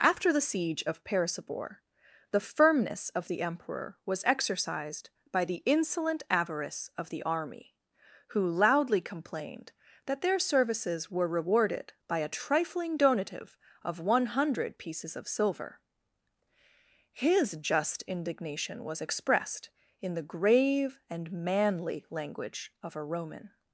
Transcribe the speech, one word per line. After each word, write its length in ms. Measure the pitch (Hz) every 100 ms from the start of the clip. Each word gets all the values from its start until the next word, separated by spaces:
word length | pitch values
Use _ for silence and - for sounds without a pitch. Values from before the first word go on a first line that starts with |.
After 320 | 311 359 370
the 80 | 294
siege 400 | - 190 170 151 156
of 160 | 160
Perisabor, 760 | - 190 175 - - - - 202 _ _ _ - _
the 80 | 202
firmness 680 | - - 311 302 214 180 -
of 180 | - 170
the 160 | 175
emperor 560 | 170 170 - - - -
was 200 | - 190
exercised 880 | - 269 - 180 - 160 151 156 - _ _
by 140 | 190
the 160 | 175 175
insolent 600 | - 302 311 - 320 320 -
avarice 640 | 180 170 151 147 - - -
of 120 | 165
the 120 | 160
army, 540 | - 165 151 - - _ _ _ _ - _
who 200 | 214 180
loudly 500 | 170 208 285 262 196
complained, 760 | - 170 - 160 151 - - _ _ _ -
that 160 | 277
their 160 | 359 381
services 720 | - 277 233 220 185 165 -
were 160 | 180 175
rewarded 680 | 170 165 226 214 - - _ -
by 100 | 165
a 180 | 151
trifling 640 | - - 302 339 359 339 311
donative 600 | 277 233 196 - - _ _ _
of 160 | - 170
one 260 | 175 247 240
hundred 520 | 226 302 202 123 -
pieces 360 | 170 160 160
of 140 | - -
silver. 520 | - 147 - - - _ _ _ _ _ _ _ _ _ _ _ _ _
His 460 | - 277 381 233 156
just 400 | 151 156 156 -
indignation 800 | - 180 170 165 160 156 - -
was 200 | - 156
expressed 680 | 156 - - 226 - - - _ _ _
in 140 | 185
the 80 | 165
grave 760 | 156 165 196 240 269 277 269 - _
and 200 | 170 165
manly 760 | 175 170 196 208 180 165 147 _
language 640 | 160 147 - - - - _
of 140 | 175 156
a 80 |
Roman. 460 | 151 170 160 147 208 _ _